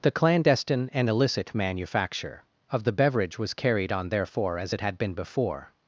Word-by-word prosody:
The 150 - +5
clandestine 145 -6 +3
and 125 -3 +2
illicit 115 +4 +1
manufacture 95 -4 -3 0.3
of - - -2
the 120 - +3
beverage 115 - +2
was 110 -2 -3
carried 105 -7 0
on 95 -2 -2
therefore 95 -3 -1
as 95 +4 -5
it 110 - -2
had 100 -2 -3
been 100 -1 -3
before. - - -4
110 Hz, 175 wpm, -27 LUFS, 95-130 Hz, 0.3 s, The